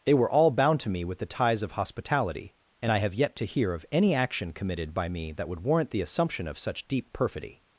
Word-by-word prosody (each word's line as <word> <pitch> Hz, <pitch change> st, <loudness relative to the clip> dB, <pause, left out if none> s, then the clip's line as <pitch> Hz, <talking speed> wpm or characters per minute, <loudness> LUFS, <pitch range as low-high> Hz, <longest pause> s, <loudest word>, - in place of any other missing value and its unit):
They 145 Hz, -, +7 dB
were 120 Hz, -4 st, +4 dB
all 155 Hz, +3 st, +7 dB
bound 150 Hz, +1 st, +4 dB
to 115 Hz, -, -3 dB
me 90 Hz, -3 st, -3 dB
with 90 Hz, +1 st, -7 dB
the -, -, -5 dB
ties 115 Hz, -3 st, +2 dB
of 105 Hz, -, -5 dB
hospitality, -, -, -2 dB, 0.3 s
and 115 Hz, -, +1 dB
I 105 Hz, -2 st, +4 dB
have 105 Hz, -3 st, -1 dB
yet 145 Hz, +6 st, +1 dB
to -, -, -2 dB
hear 115 Hz, -, 0 dB
of 80 Hz, -1 st, -10 dB
any 185 Hz, +4 st, +5 dB
action 125 Hz, -10 st, -1 dB
committed 85 Hz, -5 st, -5 dB
by 90 Hz, -3 st, -2 dB
me 80 Hz, -3 st, -7 dB
that -, -, -6 dB
would 90 Hz, -1 st, -7 dB
warrant 155 Hz, -, +2 dB
the -, -, -2 dB
assumption 165 Hz, -, 0 dB
of 75 Hz, -, -8 dB
such -, -, -4 dB
deep -, -, -3 dB
perfidy. -, -, -4 dB
105 Hz, 245 wpm, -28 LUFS, 90-145 Hz, 0.3 s, They